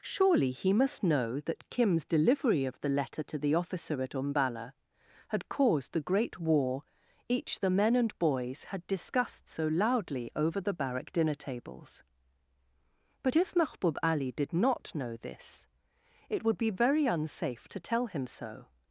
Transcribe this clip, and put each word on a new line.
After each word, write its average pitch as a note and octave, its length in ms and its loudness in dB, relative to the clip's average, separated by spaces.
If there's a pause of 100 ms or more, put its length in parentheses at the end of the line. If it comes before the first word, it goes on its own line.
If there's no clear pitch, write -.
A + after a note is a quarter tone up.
Surely C#4+ 500 2
he F#3 220 0
must - 300 2
know C3+ 380 2
that - 280 -6
Kim's F#3+ 360 2
delivery E3+ 600 4
of C3 160 -6
the D3 80 -2
letter C#3+ 340 0
to - 140 -6
the C#3+ 160 2
officer D#3+ 480 -2
at C3 140 -4
Umballa C3 580 0 (560)
had F#3+ 200 -4
caused G3 440 2
the D#3 100 -2
great F#3+ 380 -2
war C#3+ 440 2 (440)
each - 320 -2
the F#3+ 100 2
men G#3 260 4
and A#3+ 220 0
boys C3 480 0
had - 220 -8
discussed - 600 -4
so D#3+ 200 -2
loudly E3+ 680 0
over E3 240 0
the F#3+ 140 -2
barrack C3+ 380 -4
dinner D#3+ 240 2
tables. B2+ 640 -10 (1200)
But C4 140 -2
if F4 200 2
Mahbub C4+ 460 2
Ali D3 300 0
did - 220 -4
not - 420 0
know A#2+ 200 -4
this, - 520 -14 (640)
it G#3+ 160 -2
would A3 140 2
be A3 140 0
very C4+ 360 2
unsafe D#3 600 -2
to - 100 -10
tell A#3 280 -2
him C#3 200 -4
so. A#2 400 -10 (240)